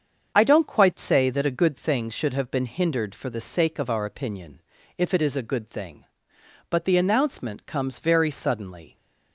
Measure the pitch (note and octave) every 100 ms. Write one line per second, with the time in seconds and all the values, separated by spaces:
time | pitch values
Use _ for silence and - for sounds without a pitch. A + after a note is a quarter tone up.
0 | _ _ _ G3+ A3 D4+ - - F#3+ -
1 | - D3 C3 C3 C#3 C3 E3 - - C3
2 | A2+ - D3 C3+ B2+ C3 B2+ - F3+ B2+
3 | G#2+ - C3 A#2 - - E3 - B2+ A2
4 | G#2 - B2+ G2+ E2 D2 _ _ _ -
5 | F3+ F3+ D3+ C3 A2+ B2+ G#2+ A2+ F#2 D2
6 | _ _ _ _ - - _ E3+ G3 F3+
7 | F#3 A3+ D4 - A#2 G#2 - D3 C3+ -
8 | E3 E3 D#3+ - D3 A2 F#2+ F2 D#2 _
9 | _ _ _